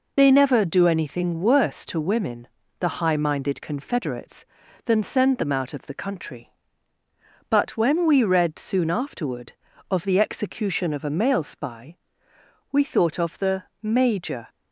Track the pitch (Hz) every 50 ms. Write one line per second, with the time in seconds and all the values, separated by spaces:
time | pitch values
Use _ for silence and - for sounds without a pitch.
0 | _ _ _ - 277 277 262 277 277 269 269 226 202 165 - 185 175 170 165 160
1 | 156 147 - 170 175 175 170 160 175 220 269 285 202 143 - - - - - 165
2 | 151 170 214 233 196 127 120 120 120 _ _ _ _ _ _ _ - 165 - -
3 | 175 165 156 151 151 151 143 143 131 143 135 - - - 147 139 - - 240 240
4 | - 160 123 120 - - - - - _ _ _ _ - - - _ - 226 220
5 | 202 - - 269 262 269 262 - 160 143 143 135 131 - - 139 - - 143 -
6 | - 196 202 - - - 135 117 - _ _ _ _ _ _ _ _ _ _ _
7 | _ _ _ _ _ _ _ _ _ _ 226 208 - - - 220 220 254 302 339
8 | 349 320 294 269 240 190 185 180 175 165 160 - - - - 185 170 160 170 214
9 | 269 285 - - 165 131 123 120 120 - _ _ _ _ _ - - _ - 175
10 | - 196 185 185 214 - - - 208 180 - - 214 202 - - 185 160 151 139
11 | 147 147 147 170 220 269 269 185 147 - - _ 151 127 117 113 120 147 175 _
12 | _ _ _ _ _ _ _ _ _ _ _ _ _ _ - 285 285 - - 226
13 | 175 165 - - 170 165 - - 196 190 190 190 - _ _ _ - 214 220 247
14 | 262 247 220 190 - - 143 117 113 - _ _ _ _